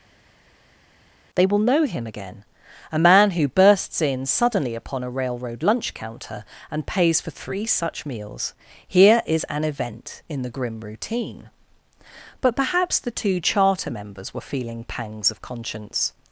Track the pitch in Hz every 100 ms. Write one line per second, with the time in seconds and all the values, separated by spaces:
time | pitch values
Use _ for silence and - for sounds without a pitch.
0 | _ _ _ _ _ _ _ _ _ _
1 | _ _ _ - 190 208 220 285 285 160
2 | 113 107 95 101 - _ - - - 160
3 | 170 190 208 170 143 - 196 202 - -
4 | 151 131 135 - 240 208 131 113 - 131
5 | 127 127 127 123 123 117 165 240 - -
6 | 110 117 - 110 - - - 151 - -
7 | 170 160 - - - 196 220 - 165 -
8 | - 117 104 117 - _ _ - - 180
9 | 196 226 - 160 - 147 156 147 120 104
10 | - - _ 143 127 127 123 113 107 110
11 | - 240 170 101 117 _ _ _ _ _
12 | - - - - 254 240 262 359 349 -
13 | 247 - 208 185 - 208 196 190 - 110
14 | 104 98 98 131 - 135 117 117 113 -
15 | 110 107 101 107 - 123 117 110 107 -
16 | - _ _